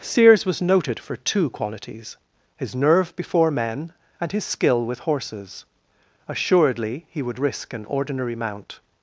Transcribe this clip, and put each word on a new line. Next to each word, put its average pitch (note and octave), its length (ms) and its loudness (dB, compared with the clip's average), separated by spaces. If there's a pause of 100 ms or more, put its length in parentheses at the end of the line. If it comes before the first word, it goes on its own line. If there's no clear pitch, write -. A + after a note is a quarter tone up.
Sears A3+ 440 6
was F3+ 140 -2
noted F3+ 380 2
for - 160 -8
two F3 360 -2
qualities A2 640 -8 (400)
his A#2 180 -8
nerve D#3 400 2
before E3 340 2
men C3 420 -4 (300)
and C3 120 -4
his G#3 120 -4
skill B2 400 0
with A#2+ 160 -6
horses. A2 640 -6 (640)
Assuredly C3 800 0
he D3 140 -6
would A#2+ 160 -4
risk - 340 -4
an G#2+ 140 -8
ordinary C3 480 -4
mount. G#2+ 440 -8 (240)